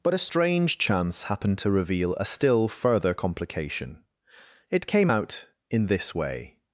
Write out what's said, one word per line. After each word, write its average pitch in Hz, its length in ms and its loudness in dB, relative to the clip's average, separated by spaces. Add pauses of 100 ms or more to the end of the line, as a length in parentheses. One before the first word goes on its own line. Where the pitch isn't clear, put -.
But 175 100 2
a 185 140 -2
strange 175 540 2
chance 87 460 0
happened 101 340 0
to 104 120 0
reveal 90 440 2
a - 100 -4
still 117 440 2
further 107 460 0
complication. 80 920 -6 (640)
It - 180 -2
came 202 240 4
out - 380 -2 (240)
in 110 160 2
this 95 280 -2
way. 67 440 -6 (160)